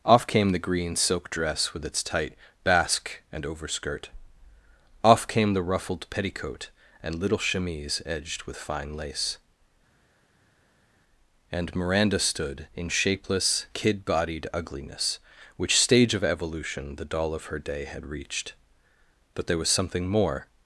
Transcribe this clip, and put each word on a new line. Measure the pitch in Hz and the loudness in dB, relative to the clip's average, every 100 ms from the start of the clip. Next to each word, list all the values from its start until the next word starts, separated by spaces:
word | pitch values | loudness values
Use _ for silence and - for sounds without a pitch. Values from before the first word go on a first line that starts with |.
Off | - 120 | 8 8
came | - 113 101 | 8 4 4
the | 90 | 2
green | 92 90 87 | 0 0 0
silk | 85 - 90 - | 0 0 0 -2
dress | - 80 76 - | -2 -2 -2 -4
with | 82 | -4
its | 76 - | -6 -4
tight | - 82 73 - - _ | -2 -2 -2 -8 -20 _
"basque" | 95 87 80 - - - _ | 4 4 4 -2 -4 -14 _
and | 76 | -8
overskirt. | 71 80 78 - 73 71 - - - - - - - - _ - | -6 -6 -6 -6 -6 -8 -10 -16 -18 -20 -20 -20 -20 -20 _ 4
Off | 110 113 - | 8 8 6
came | 117 104 | 2 2
the | 95 | 2
ruffled | 90 92 - 87 - | 0 -2 -2 -8 -4
petticoat | - 98 - 73 - - _ - - | -4 -4 -6 -10 -10 -14 _ -20 -10
and | - | -6
little | 85 98 104 | -2 0 0
chemise | - 95 90 78 73 - | 0 -2 -2 -4 -6 -6
edged | - 80 78 - | -4 -6 -6 -10
with | - - | -10 -12
fine | - 73 73 | -6 -6 -6
lace. | 76 73 - - - _ _ _ _ _ _ _ _ _ _ _ _ _ _ _ _ _ _ _ _ _ | -8 -8 -6 -6 -6 _ _ _ _ _ _ _ _ _ _ _ _ _ _ _ _ _ _ _ _ _
And | 87 85 92 | -4 -2 -2
Miranda | 90 98 107 90 | 2 4 4 2
stood | - - 76 69 76 | 0 -2 -6 -6 -12
in | - 85 | -10 -4
shapeless, | - 98 98 - 95 - - - | 0 2 0 0 0 0 -2 -6
kid | - 110 101 | 0 0 0
bodied | 98 80 85 80 76 | 0 0 0 -4 -6
ugliness, | 87 80 69 69 - - - - - - - | -6 -6 -10 -10 -6 -4 -6 -14 -20 -20 -6
which | 92 - | 2 2
stage | - 123 120 101 | 6 8 8 4
of | |
evolution | 87 82 85 80 73 - 69 71 | 0 0 -2 -6 -8 -8 -10 -10
the | 71 | -6
doll | 80 80 78 | -2 -2 -4
of | - | -6
her | 78 | -8
day | 73 71 | -6 -6
had | 69 73 71 | -8 -10 -10
reached. | 73 69 - - - _ _ _ _ _ _ _ | -10 -8 -8 -8 -16 _ _ _ _ _ _ _
But | - - | -8 -2
there | 85 | 0
was | 80 | 2
something | - 92 90 90 | 0 0 -2 0
more. | 107 92 67 - _ | 2 2 0 -8 _